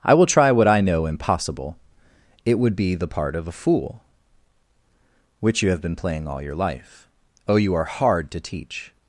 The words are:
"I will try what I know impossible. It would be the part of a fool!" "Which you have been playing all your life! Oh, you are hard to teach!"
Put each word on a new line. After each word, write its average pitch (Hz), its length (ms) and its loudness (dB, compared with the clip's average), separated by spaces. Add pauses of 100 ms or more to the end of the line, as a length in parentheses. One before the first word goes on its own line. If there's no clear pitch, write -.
"I 127 100 6
will 165 120 8
try 143 260 4
what 113 160 6
I 104 140 6
know 85 240 2
impossible. 78 720 -4 (680)
It 113 140 2
would 120 160 2
be 92 200 0
the 87 120 -6
part 76 300 -4
of 82 120 -6
a 85 40 -8
fool!" - 520 -2 (1400)
"Which 110 220 0
you 101 80 2
have 85 120 -2
been 85 140 -4
playing 78 320 -6
all 69 140 -8
your 71 140 -10
life! 82 520 -8 (400)
Oh, 104 80 2
you 101 180 2
are 80 120 0
hard 90 460 -2
to 87 80 -8
teach!" - 540 -14 (160)